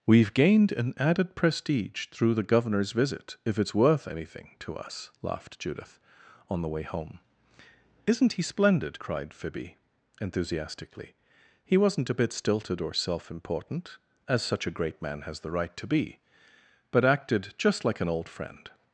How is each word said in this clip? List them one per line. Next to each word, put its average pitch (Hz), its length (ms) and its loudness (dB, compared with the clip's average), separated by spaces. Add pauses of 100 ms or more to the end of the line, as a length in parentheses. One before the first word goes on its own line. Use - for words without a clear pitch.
"We've 113 260 8
gained 208 380 6
an 123 260 -4
added 170 380 0
prestige - 720 -2
through 117 260 2
the 107 160 -2
governor's 110 420 2
visit 113 540 -2
if 107 140 0
it's 101 160 0
worth 139 320 4
anything - 500 -10
to - 180 -10
us," - 360 -12 (100)
laughed - 380 -8
Judith, - 400 -10 (500)
on 87 140 -2
the 80 80 -4
way 78 100 -4
home. 82 380 -10 (880)
"Isn't 240 260 4
he - 80 -4
splendid?" 165 580 2
cried 76 360 -6
Phoebe, - 420 -8 (460)
enthusiastically. 85 920 -6 (500)
"He 185 100 2
wasn't 190 340 2
a 120 100 -2
bit 113 120 2
stilted 104 480 -2
or 80 140 -4
self - 360 -4
important, 87 680 -8 (280)
as 123 160 0
such - 240 -4
a 85 100 -6
great 80 260 -4
man 73 220 -8
has 78 180 -12
the 80 100 -8
right 85 240 -4
to - 100 -12
be, 135 340 -2 (720)
but 123 120 4
acted 127 540 0
just - 260 0
like 113 160 -2
an 87 80 0
old 82 220 -4
friend." - 420 -14 (220)